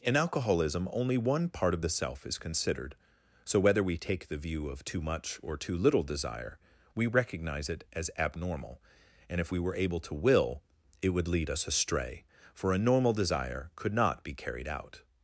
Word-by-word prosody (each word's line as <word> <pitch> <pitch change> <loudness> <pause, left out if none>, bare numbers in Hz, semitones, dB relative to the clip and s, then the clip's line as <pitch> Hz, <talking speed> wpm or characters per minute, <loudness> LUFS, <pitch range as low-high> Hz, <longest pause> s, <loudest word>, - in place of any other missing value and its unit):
In 120 - +3
alcoholism 95 - +2
only 125 +1 +1
one 135 +8 +2
part 90 - +1
of 85 - -7
the 85 - 0
self 85 - -1
is - - -2
considered, 80 -2 -1 0.5
so 105 - +4
whether 100 +1 +6
we 90 -2 -1
take 95 -1 -4
the 75 - -5
view 75 -1 -5
of 70 +1 -11
too 90 - -4
much 80 +1 -4
or - - -6
too - - -4
little - - +5
desire, 70 -4 -4 0.4
we 115 +1 +2
recognize 80 - 0
it - - -6
as - - -3
abnormal; 80 -8 -4 0.5
and 85 0 -2
if 85 - -5
we 90 - -1
were 90 +2 -2
able 85 -2 0
to 80 - -9
will, 75 -2 +4 0.4
it 95 - +3
would 90 -1 0
lead 85 -3 0
us - - +1
astray, - - +1 0.3
for 95 -1 0
a - - +2
normal 120 +3 +5
desire 75 - -1
could 110 -1 -3
not 115 -3 +2
be - - -7
carried 60 - -7
out. - - -8
90 Hz, 195 wpm, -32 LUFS, 80-105 Hz, 0.5 s, whether